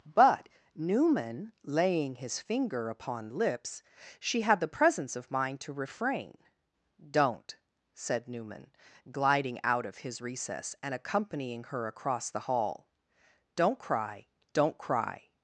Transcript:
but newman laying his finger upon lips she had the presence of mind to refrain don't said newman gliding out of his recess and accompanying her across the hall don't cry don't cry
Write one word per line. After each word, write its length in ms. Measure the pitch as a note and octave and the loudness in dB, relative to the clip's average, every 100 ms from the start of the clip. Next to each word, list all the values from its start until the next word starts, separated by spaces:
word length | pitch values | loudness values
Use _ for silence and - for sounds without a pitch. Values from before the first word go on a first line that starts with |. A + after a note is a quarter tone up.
but 440 | D#3 G3+ B3+ - - _ _ | 0 8 8 8 -4 _ _
newman 760 | - E3 G#3+ E4 A#3+ A#2 A#2 A3 _ | -4 2 4 6 4 0 -6 -10 _
laying 520 | - D3 F#3+ E3+ C#3 | -2 2 4 2 0
his 240 | B2+ B2 - | -4 -8 -8
finger 500 | - A#3+ B3 B2 A2+ | -4 -2 0 -2 -4
upon 480 | A2+ - A#2+ A2 C#3 | -6 -6 -6 -6 -2
lips 460 | A3 B2 - - _ - - - | 0 0 -8 -14 _ -20 -20 -8
she 220 | - A#3+ | -2 0
had 180 | G#3+ G3+ | 4 4
the 80 | D#3 | 2
presence 480 | - D#4+ - C3 | 4 4 4 -6
of 160 | B2 - | -8 -4
mind 280 | C3 C3 C3+ | -2 0 -4
to 120 | - | -10
refrain 640 | C#3 C3+ - B3 A3 F#2+ - _ _ _ _ _ _ D3+ | -6 -8 -4 -2 -2 -6 -18 _ _ _ _ _ _ -2
don't 480 | D3 C#3 G#2 - - _ _ _ | 2 2 0 -14 -20 _ _ _
said 340 | - - A#2+ B2 | -14 -2 -2 -2
newman 440 | A#2+ A2 A2+ C3+ _ - - - | -10 -10 -12 -14 _ -20 -20 -12
gliding 480 | C#3 C#3 C#3+ C3+ B2 | 0 2 4 0 -4
out 220 | A#2+ B2 | 0 0
of 120 | A2+ - | -2 -8
his 240 | C3 A2+ | -10 -8
recess 540 | A#2+ C3 - E2 - - | -10 -8 -8 -8 -8 -10
and 100 | C#3+ | -8
accompanying 720 | B2+ - G3+ G#3 D3 C3 A#2 B2 | -8 -2 -2 -2 -6 -6 -8 -6
her 220 | C3 A2 | -6 -6
across 420 | - C#3+ A#2+ - | -4 -4 -2 -4
the 120 | - | -6
hall 460 | - B2 G#2+ - _ _ _ _ _ _ _ - | -2 0 -2 -6 _ _ _ _ _ _ _ 2
don't 240 | F3 C4 | 2 2
cry 480 | - B2 G#2+ G#2 _ _ _ | -2 -2 -2 -10 _ _ _
don't 240 | - D3 - | 2 2 0
cry 520 | - B2 G#2+ F2+ _ _ | 0 0 0 -6 _ _